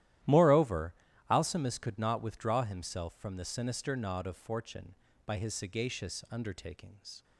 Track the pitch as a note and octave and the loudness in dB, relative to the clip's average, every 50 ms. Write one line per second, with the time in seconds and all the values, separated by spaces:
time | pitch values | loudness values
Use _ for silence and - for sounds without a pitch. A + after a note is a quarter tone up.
0 | _ _ _ _ _ - C#3 E3 F3 D3+ C#3 D#3+ D#3+ B2 F#2 D#2+ D#2 F2 - _ | _ _ _ _ _ 6 8 8 10 10 10 8 6 4 0 -4 -4 -6 -8 _
1 | _ _ _ _ _ _ A2+ C3+ E3 - - F3 C#3 B2+ - - - B2 G#2 - | _ _ _ _ _ _ 2 4 4 2 -2 -2 -2 -2 -4 -4 -6 -6 -4 -2
2 | A2 A2 A#2+ A2 A2+ A2 - - - A2+ A2 C3 B2 G2+ G2 F2+ E2+ - - F#2 | 0 0 0 -2 -4 -8 -8 -4 -2 0 0 0 0 -2 -6 -8 -8 -6 -6 -6
3 | E2+ E2 - _ - G#2+ F#2+ F2+ F2 - - - A#2+ B2 A#2 - - C#3+ C3+ B2+ | -6 -6 -8 _ -10 -8 -6 -6 -8 -8 -6 -4 -4 -4 -6 -4 -4 -4 -4 -4
4 | A2 G2 F#2 F#2 F2+ F#2+ F2 - - - A2+ - - - - F#2+ F2+ - G2 _ | -2 -2 -4 -4 -4 -6 -8 -8 -8 -6 -6 -6 -6 -8 -14 -14 -14 -14 -20 _
5 | _ _ _ _ _ - G#2+ F#2 G#2 A2 - - G#2 F#2+ - A2 A#2 B2+ - - | _ _ _ _ _ -6 -4 -4 -4 -4 -4 -6 -8 -4 -2 -2 -2 -2 -4 -6
6 | - F2 - - - - G#2 A#2 A#2 G#2+ F2+ - - F2 E2+ - - F#2+ G2+ G2+ | -8 -8 -8 -10 -12 -8 -8 -6 -6 -6 -8 -8 -10 -12 -12 -12 -16 -20 -20 -18
7 | _ - - - _ _ _ | _ -18 -18 -18 _ _ _